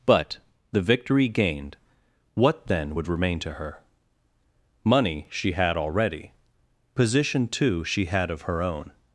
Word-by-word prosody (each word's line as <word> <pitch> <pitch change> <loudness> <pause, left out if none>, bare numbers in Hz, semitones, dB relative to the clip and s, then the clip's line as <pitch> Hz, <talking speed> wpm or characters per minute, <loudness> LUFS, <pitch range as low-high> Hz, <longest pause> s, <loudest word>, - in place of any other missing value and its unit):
But, - - +4 0.3
the 105 - +2
victory 125 +6 +3
gained, 80 - -1 0.6
what - - +2
then 75 +1 -2
would 85 0 -4
remain 85 -1 -1
to - - -7
her? - - -11 1.0
Money 110 - +3
she - - -2
had 85 -3 +1
already; 75 -1 -2 0.6
position, 130 +1 +2
too, 85 -7 0
she 100 +3 0
had 90 -1 -1
of 80 -1 -6
her 85 -2 -3
own. 85 -5 -5
90 Hz, 140 wpm, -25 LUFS, 80-115 Hz, 1.0 s, But